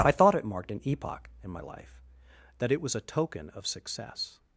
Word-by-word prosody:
I 140 - +9
thought 195 +6 +9
it - - +1
marked 95 -2 -6
an 105 - -5
epoch 135 - -4
in - - -11
my 85 -2 -9
life; 65 -3 -15 0.6
that 120 +1 +1
it 140 +4 +3
was 135 -4 0
a 110 - -3
token 155 - -3
of - - -15
success. - - -5
110 Hz, 210 wpm, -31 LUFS, 90-145 Hz, 0.6 s, I